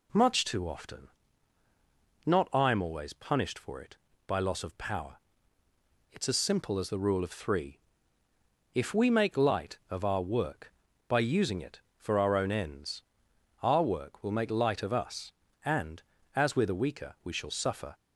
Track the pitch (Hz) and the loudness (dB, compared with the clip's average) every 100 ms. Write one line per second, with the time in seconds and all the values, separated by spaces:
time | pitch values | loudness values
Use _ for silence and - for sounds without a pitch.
0 | _ 202 247 - - 104 87 73 - - | _ 4 4 4 -2 -2 -4 -8 -12 -18
1 | 67 _ _ _ _ _ _ _ _ _ | -20 _ _ _ _ _ _ _ _ _
2 | _ _ - 180 - 135 135 110 85 80 | _ _ 2 4 4 2 4 4 0 -4
3 | 73 - - 139 92 - - 65 - - | -8 -12 -2 0 0 -6 -12 -12 -14 -20
4 | _ _ - 95 95 92 85 - - 98 | _ _ -4 0 0 -2 -8 -10 -6 -6
5 | 71 - _ _ _ _ _ _ _ _ | -6 -16 _ _ _ _ _ _ _ _
6 | _ - - 123 - 196 - 98 90 101 | _ -6 -2 0 2 0 0 -2 -2 0
7 | 101 95 90 - - 95 71 - _ _ | 2 2 0 -6 -2 -2 -2 -14 _ _
8 | _ _ _ _ _ _ _ 127 120 208 | _ _ _ _ _ _ _ -4 0 2
9 | 247 226 208 - 139 95 76 - _ 95 | 4 4 2 4 2 2 -4 -18 _ -2
10 | 101 98 90 117 85 - - _ _ _ | 0 0 0 -2 -2 -8 -20 _ _ _
11 | _ 120 117 180 151 92 60 - _ _ | _ 2 2 0 0 -2 -6 -16 _ _
12 | - 104 101 98 98 107 82 69 76 - | 0 2 4 4 2 0 -4 -8 -12 -12
13 | _ _ _ _ _ _ 110 151 151 82 | _ _ _ _ _ _ 2 2 2 -2
14 | 71 - 104 107 113 110 117 101 98 120 | -6 -8 -4 -2 0 0 0 0 -2 -2
15 | - - - _ _ _ 147 151 80 - | -4 -12 -14 _ _ _ -2 -2 -4 -12
16 | _ _ _ - 147 135 101 92 139 143 | _ _ _ 0 0 2 0 0 -2 -4
17 | 69 - 90 - - - - - 71 - | -14 -12 -8 -8 -6 -4 -4 -4 -12 -14
18 | _ | _